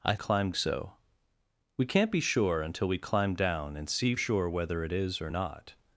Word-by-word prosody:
"I 100 - +3
climb 100 -2 +1
so. - - -1 0.8
We 130 - +2
can't 200 - +4
be 180 - +3
sure 95 - +2
until 80 +5 -3
we 95 -1 0
climb 100 -1 +1
down 85 -6 -1
and 75 0 -8
see 125 -1 +2
sure 100 -8 +1
whether 85 -1 -2
it 80 - -5
is 95 0 -1
or 80 0 -6
not." 85 -1 -6
95 Hz, 190 wpm, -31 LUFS, 85-105 Hz, 0.8 s, can't